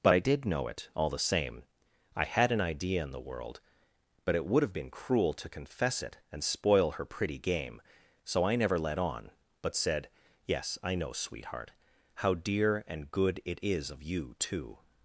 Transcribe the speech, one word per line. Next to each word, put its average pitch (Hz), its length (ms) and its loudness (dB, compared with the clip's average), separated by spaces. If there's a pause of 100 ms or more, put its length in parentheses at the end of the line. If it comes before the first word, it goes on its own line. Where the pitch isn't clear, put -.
But 92 120 10
I 92 80 8
did 135 260 2
know 73 220 0
it, - 280 -10
all 78 140 2
the 69 80 -4
same. 65 460 -2 (520)
I 78 100 0
had 120 260 2
an 110 100 2
idea 85 420 0
in 69 80 -6
the 65 80 -10
world; 62 420 -10 (640)
but 87 100 2
it 80 100 0
would 117 180 4
have 101 100 -2
been 67 180 -6
cruel 98 420 2
to - 160 -10
confess - 540 -4
it 60 140 -10 (140)
and 76 120 -8
spoil 98 480 4
her 78 140 -6
pretty 73 340 -4
game; 65 420 -4 (420)
so - 200 2
I 104 120 4
never 101 220 2
let 78 220 0
on, 58 320 -4 (300)
but - 140 -2
said: 76 340 0 (360)
"Yes, - 380 -2
I 92 120 -2
know, 78 180 -4
sweetheart - 580 -10 (500)
how 95 120 4
dear 104 540 2
and 78 240 -8
good 95 340 2
it 87 160 -4
is 82 300 -2
of 69 120 -12
you, 76 380 -4
too! 64 380 -4 (260)